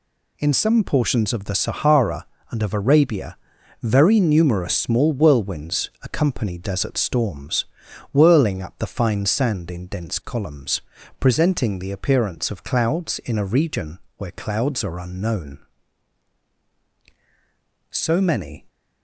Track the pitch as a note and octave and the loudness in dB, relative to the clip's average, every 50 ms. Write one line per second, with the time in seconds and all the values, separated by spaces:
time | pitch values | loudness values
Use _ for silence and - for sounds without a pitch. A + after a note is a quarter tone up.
0 | _ _ _ _ _ _ _ _ D3 D3 C#3+ - - A3 A3+ A#3 G3 - - C3 | _ _ _ _ _ _ _ _ 0 0 0 2 2 2 2 2 2 2 2 2
1 | A#2 - - A#2+ A2 - - G#2 G2 - F#2+ - - - G#2 - - D3 D3+ C#3 | 2 2 0 0 0 0 -2 -4 -4 -4 -4 -4 -4 -4 -6 0 2 4 4 4
2 | A2+ F2+ D#2 E2 - _ _ _ _ _ - A2 G#2+ F#2+ G#2+ G#2 G2 A#2+ D3 D3+ | 4 2 -2 -6 -10 _ _ _ _ _ -4 -4 -2 -2 -2 -2 2 4 4 4
3 | C#3+ - A2 F#2 C2 D2 - _ _ _ _ _ _ _ - _ - A2 A2+ C3 | 4 2 -2 -8 -8 -10 -12 _ _ _ _ _ _ _ -14 _ -2 2 4 6
4 | D3+ G3 A3+ A3 F#3 D#3+ D3+ D#3 E3 C#3+ A2 F#2+ F2 F2 - - - - A2+ A#2+ | 6 6 6 4 4 4 4 4 4 4 2 0 -2 -4 -4 -4 -2 0 2 2
5 | C#3+ D#3+ C#3+ B2+ D3+ D#3+ C#3 A#2+ G2 G2+ F2+ D2+ D2+ D#2+ - - - - _ _ | 4 2 2 4 4 6 6 4 2 -2 -6 -8 -6 -6 -6 -8 -8 -8 _ _
6 | - - - - D#3 D3 - - A#2 F#2+ F2 E2+ - G2+ F#2 - - - - - | -12 -8 -2 0 0 0 0 0 -4 -4 -4 -6 -6 -4 -4 -4 -4 -6 -4 -6
7 | - - - B2 A#2 G#2 D#2 C#2 C#2 - - - - - _ _ - - - - | -6 -2 0 0 0 -2 -4 -8 -10 -6 -6 -6 -6 -8 _ _ -20 -20 -20 -20
8 | - - - C3+ D#3 E3+ F3 D3+ B2 G#2 F#2+ F#2+ F#2+ - _ _ G#2+ - - - | -20 -2 4 6 6 8 8 6 6 4 0 -2 -6 -10 _ _ -8 -6 -2 0
9 | A#2+ A2+ G#2 G2+ G2 - - - C3+ A#2+ G#2+ F#2 E2+ E2 F2 F2 F#2 F2 - F#2 | 0 0 2 0 -2 -4 -2 0 0 0 -2 -4 -6 -8 -8 -10 -8 -8 -8 -8
10 | E2+ D#2+ - - _ - - A#2 G2+ E2 D2 C#2+ C#2 - - - - _ _ - | -6 -8 -8 -8 _ -6 -6 -6 -6 -6 -10 -12 -8 -6 -6 -8 -8 _ _ -20
11 | - - - _ - C3 A#2 C#3+ E3 F#3 F3+ - C3+ G#2+ G2 F#2 F#2 F#2+ G2 - | -20 -20 -8 _ 2 2 4 4 2 2 2 0 -2 -2 -2 -4 -6 -8 -8 -6
12 | - - C3+ B2+ A2+ G2 E2+ D#2 - - G#2 - _ - - B2 A#2 A#2 C#3 F3 | 0 0 2 2 2 0 -4 -8 -8 -8 -8 -10 _ -2 0 0 2 0 0 -4
13 | E3+ - - - _ - A#2 G#2+ G2+ F#2+ G2+ C3+ E3 D#3 - G#2+ E2 D2+ D#2+ - | -4 -8 -10 -8 _ -4 -2 -2 -2 0 0 0 0 0 -4 -6 -6 -8 -10 -14
14 | - _ _ _ G2+ F2 - - - A2+ G#2 G#2+ B2 C3+ C3+ - - F#2+ E2+ F2 | -18 _ _ _ -10 -10 -10 -8 -6 -4 -2 -2 -2 -2 -4 -4 -6 -4 -6 -6
15 | F2+ F2+ F2+ F#2 G2+ A2+ A2+ F#2+ D2+ C#2 C#2 - _ _ _ _ _ _ _ _ | -8 -8 -8 -4 -2 -2 -2 -2 -4 -8 -14 -16 _ _ _ _ _ _ _ _
16 | _ _ _ _ _ _ _ _ _ _ _ _ _ _ _ _ _ _ _ _ | _ _ _ _ _ _ _ _ _ _ _ _ _ _ _ _ _ _ _ _
17 | _ _ _ _ _ _ _ _ _ _ _ _ _ _ _ _ _ _ - - | _ _ _ _ _ _ _ _ _ _ _ _ _ _ _ _ _ _ -10 -6
18 | - - E3 F#3+ G3 F3+ D3 G#2 D#2 C#2 C#2+ C#2 _ _ _ _ _ _ _ _ | -2 0 0 2 2 2 0 -2 -4 -8 -12 -16 _ _ _ _ _ _ _ _